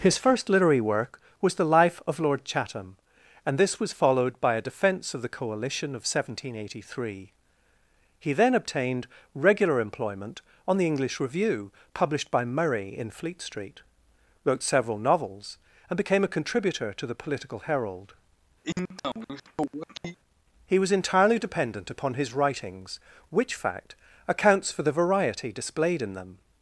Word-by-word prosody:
His 185 -3 +6
first 260 -3 +3
literary 175 -9 +6
work 110 +2 -1 0.2
was 190 -3 +3
the 170 -5 +1
Life 170 +2 +7
of 165 0 -2
Lord 140 -4 +1
Chatham 95 -8 -5 0.5
and 135 - -1
this 195 -1 +4
was 215 - -2
followed 130 -4 +3
by 120 - +4
a 110 - -1
defence 185 - 0
of 140 - -7
the 125 - -5
Coalition 130 +6 -5
of 120 - -6
seventeen 135 -3 -3
eighty 105 0 -11
three. 100 -6 -8 0.8
He 150 -3 -2
then 235 - +5
obtained 130 - -1 0.3
regular 195 - +5
employment 105 -1 -6 0.3
on 185 +1 +3
the 180 -3 +3
English 135 -5 -1
Review, 145 - -1 0.2
published 150 -1 -1
by - - +3
Murray 120 -7 -1
in 110 -3 -7
Fleet 170 - -9
Street, 100 -2 -11 0.6
wrote - - +1
several 115 -5 +2
novels, 100 - 0 0.3
and 180 - -3
became 195 -1 +3
a 195 - -1
contributor 165 - -1
to - - -7
the - - -7
Political - - -7
Herald. 95 +2 -4 2.5
He 185 0 +4
was 195 0 +2
entirely 200 +3 +5
dependent 115 - -4
upon 135 -3 -4
his 135 -3 -3
writings, 105 -10 -2 0.3
which - - +1
fact - - -6 0.3
accounts 195 -2 +4
for 170 - -4
the 150 -1 +2
variety 180 +4 +1
displayed 165 +2 -1
in 100 -3 -6
them. 95 0 -14
140 Hz, 150 wpm, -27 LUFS, 110-180 Hz, 2.5 s, Life